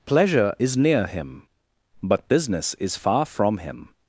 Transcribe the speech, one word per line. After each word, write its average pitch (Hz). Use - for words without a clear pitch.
Pleasure 143
is 127
near 135
him, 71
but 98
business 123
is -
far 123
from 104
him. 69